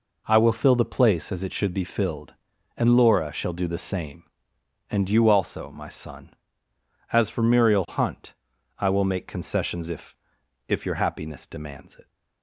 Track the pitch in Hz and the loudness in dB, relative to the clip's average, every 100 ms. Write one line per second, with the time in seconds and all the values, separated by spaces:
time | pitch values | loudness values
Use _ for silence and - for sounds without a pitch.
0 | _ _ - 110 113 107 135 120 113 - | _ _ 2 4 4 4 2 4 0 2
1 | 120 90 - 90 92 - 101 90 90 - | 2 2 -2 -6 -4 -2 -2 -2 -4 -2
2 | 95 76 76 _ _ _ _ - 120 120 | -2 -4 -12 _ _ _ _ 0 4 6
3 | 120 98 76 - 95 85 87 85 - 95 | 6 4 0 -4 -6 -2 -2 -2 -4 -4
4 | 73 80 _ _ _ _ _ _ _ 104 | -6 -12 _ _ _ _ _ _ _ -2
5 | 95 110 113 101 - - 71 73 73 - | 2 4 6 4 2 -10 -12 -12 -14 -12
6 | 85 69 80 _ _ _ _ _ _ _ | -14 -14 -18 _ _ _ _ _ _ _
7 | _ 117 110 - 113 120 117 104 87 - | _ -2 0 0 2 4 4 2 0 -2
8 | 107 - - _ _ _ _ _ 98 98 | -4 -4 -20 _ _ _ _ _ -2 0
9 | 98 92 - 92 87 101 87 87 82 82 | 0 -2 -4 -8 -2 -4 -4 -6 -6 -8
10 | - _ _ _ _ _ _ 104 92 80 | -12 _ _ _ _ _ _ -4 -2 -2
11 | 92 - 80 73 - 80 76 69 - - | -2 -2 -10 -10 -10 -10 -10 -12 -18 -20
12 | _ _ _ _ | _ _ _ _